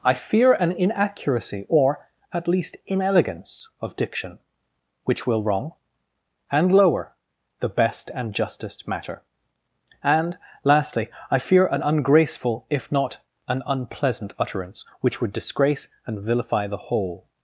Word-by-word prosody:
I 130 +1 +5
fear 230 - +5
an 175 -6 +2
inaccuracy, 180 - -1
or, 145 -2 +4 0.3
at 175 -1 -4
least, 180 0 0
inelegance 190 - +1
of - - -7
diction, - - -4 0.6
which - - -1
will 110 -3 +1
wrong, 105 +10 -1 0.8
and 155 +6 +4
lower, 195 -5 +5 0.5
the - - -1
best - - +1
and 115 -4 -5
justest - - -4
matter. - - -6 0.8
And, 160 +5 +2 0.3
lastly, 145 -6 +3 0.2
I - - +4
fear 185 +8 +5
an - - -1
ungraceful, 145 -5 +3
if 145 -3 -2
not 140 -1 0 0.3
an 130 +1 -1
unpleasant 125 -4 -2
utterance, 95 +1 -3 0.2
which 125 - 0
would 110 -5 -2
disgrace 140 0 +1 0.2
and 110 -4 -6
vilify 115 -2 0
the 100 0 -8
whole. 90 -4 -3
140 Hz, 130 wpm, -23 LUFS, 115-175 Hz, 0.8 s, I